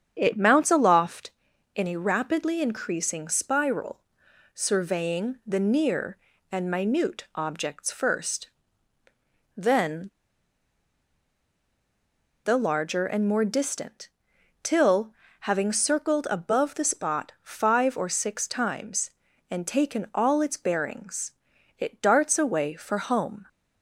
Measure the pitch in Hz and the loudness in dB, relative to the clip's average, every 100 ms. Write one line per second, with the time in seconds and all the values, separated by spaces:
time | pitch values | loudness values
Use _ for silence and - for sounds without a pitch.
0 | _ - - 214 208 277 302 330 214 170 | _ 0 0 4 6 6 6 4 8 6
1 | 170 - - _ _ _ _ - 180 175 | 4 -8 -20 _ _ _ _ -4 -4 -2
2 | 180 190 - 320 320 330 277 214 - 170 | 0 0 0 -2 -2 -2 -2 -4 -6 -4
3 | - 165 156 - - 277 294 185 - - | -4 -6 -4 -4 -2 0 0 -2 -6 -12
4 | _ _ _ _ _ - - 196 175 175 | _ _ _ _ _ -8 0 0 2 -2
5 | 170 170 226 262 220 190 196 269 302 175 | 0 -2 -4 -6 -4 0 2 4 2 0
6 | - - _ _ _ 190 180 180 196 285 | -4 -12 _ _ _ -4 -2 -2 0 0
7 | 302 - - - 156 151 147 - - - | 0 -4 -12 -6 -6 -4 -8 -6 -10 -2
8 | 254 - 165 - - _ _ _ _ _ | -2 -2 -4 -8 -10 _ _ _ _ _
9 | _ _ _ _ _ - 190 262 165 160 | _ _ _ _ _ -4 2 2 2 -4
10 | 196 _ _ _ _ _ _ _ _ _ | -12 _ _ _ _ _ _ _ _ _
11 | _ _ _ _ _ _ _ _ _ _ | _ _ _ _ _ _ _ _ _ _
12 | _ _ _ _ - 254 208 151 160 180 | _ _ _ _ 0 2 2 0 0 -2
13 | 185 214 208 214 214 262 277 - - _ | 0 0 2 2 2 0 -2 -6 -10 _
14 | - _ _ _ _ _ - 330 254 185 | -20 _ _ _ _ _ -2 4 4 4
15 | 220 _ _ _ - 196 202 214 - 302 | 0 _ _ _ -2 0 0 0 0 0
16 | 311 302 294 180 170 233 285 - 302 - | 2 -2 -2 -6 0 0 0 -2 -4 -2
17 | 170 151 - _ - - 220 233 262 - | -4 -4 -6 _ -20 0 2 4 2 -2
18 | 185 - 214 208 - - 220 135 214 - | -4 -4 -4 -6 -8 -2 -4 -4 -6 -6
19 | - _ _ _ _ 180 175 269 285 226 | -6 _ _ _ _ -8 -2 0 0 -2
20 | - - 240 - 294 - 185 170 143 - | -4 0 2 2 0 -2 -2 -2 -4 -8
21 | 196 - - _ _ _ _ _ - _ | -12 -10 -10 _ _ _ _ _ -10 _
22 | 208 254 294 - 294 160 147 160 - 208 | 4 4 4 0 2 0 -2 -6 -6 -4
23 | - 247 165 - - _ _ _ | 0 -2 -2 -10 -18 _ _ _